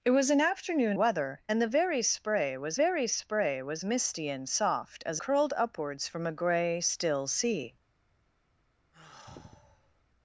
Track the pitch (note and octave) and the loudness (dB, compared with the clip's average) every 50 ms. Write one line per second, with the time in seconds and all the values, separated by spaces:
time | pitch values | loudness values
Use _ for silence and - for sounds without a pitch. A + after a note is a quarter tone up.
0 | _ B3 B3+ C#4 C4+ C4 D4 C#4 D4+ E4+ F#4+ - - - E4+ D4+ B3 G#3+ G3+ E3+ | _ 4 4 4 4 4 4 4 4 4 2 -2 -4 -2 0 2 2 2 2 4
1 | G#3 A#3+ G#3+ E3 C#3 C3+ C#3 - _ - G#3+ A3+ A#3 A3 A3+ D4+ F4 F#4 D#4+ B3+ | 2 2 2 0 -2 -4 -6 -10 _ -2 0 2 2 2 2 2 2 2 0 0
2 | G#3+ - - - _ G#3+ G#3+ G3 D3 C#3 C3 C3 C#3 D#3 E3 A3 D4+ F4+ F#4 D#4 | 0 0 -2 -2 _ 0 0 2 2 0 -2 -4 -4 -4 2 2 2 2 4 0
3 | B3 G#3 - - - _ G#3+ G#3+ G3 D3 C#3 C3 C3 C#3 D#3 D#3+ F#3 G3 A#3 B3+ | 0 -2 -2 -6 -4 _ 0 0 2 0 0 -2 -4 -6 -6 -4 -2 -2 -2 0
4 | - - - E3+ D#3 C#3+ C#3 C3 C3 C3+ - - G#3+ F#3 D3+ B2 G#2+ - - - | -2 -4 -4 -4 -4 -4 -4 -6 -6 -4 -2 0 0 0 0 -2 -4 -8 -16 -10
5 | - - D#3+ D#3 - - C#4 C#4+ D4 C#4 - - A#3 A3+ - - D3+ C#3+ C#3+ C#3 | -8 -6 -6 -4 -2 0 2 2 2 2 0 -2 -2 -2 -2 -6 -6 -6 -4 -6
6 | - - - E3+ E3+ E3 D#3+ D3+ E3+ F3 F3 E3+ E3+ E3+ E3+ F3 E3+ - - - | -8 -8 -6 -4 -4 -4 -4 -2 0 2 2 2 2 0 -2 -2 -2 -4 -4 0
7 | F3 E3 D3 C#3 C#3 C#3 C#3 - - A#3+ A3 D#3+ B2 A#2 _ _ _ _ _ _ | 0 0 0 0 -2 -2 -2 -2 0 0 -2 -2 -4 -8 _ _ _ _ _ _
8 | _ _ _ _ _ _ _ _ _ _ _ _ _ _ _ _ _ _ _ D#3 | _ _ _ _ _ _ _ _ _ _ _ _ _ _ _ _ _ _ _ -20
9 | D#3+ - - - - - - - - - - - _ _ _ _ _ _ _ _ | -20 -20 -20 -20 -20 -18 -18 -18 -18 -20 -20 -20 _ _ _ _ _ _ _ _
10 | _ _ _ _ | _ _ _ _